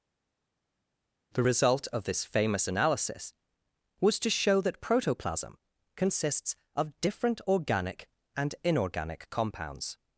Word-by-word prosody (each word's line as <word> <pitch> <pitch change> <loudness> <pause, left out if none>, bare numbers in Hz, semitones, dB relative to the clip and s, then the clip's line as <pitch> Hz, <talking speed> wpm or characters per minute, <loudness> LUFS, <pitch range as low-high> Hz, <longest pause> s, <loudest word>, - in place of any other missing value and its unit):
The 125 - +2
result 125 +2 +4
of 120 -5 -3
this 95 - -1
famous 105 -2 +1
analysis - - 0 0.7
was 205 +4 +5
to 230 - 0
show 195 -1 +4
that 190 -3 -2
protoplasm 240 +2 -1 0.4
consists 185 -6 0 0.2
of 150 0 -3
different 220 +6 0
organic 145 - 0 0.3
and 140 +1 -2
inorganic 90 - -1
compounds. 100 -11 -5
140 Hz, 105 wpm, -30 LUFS, -, 0.7 s, was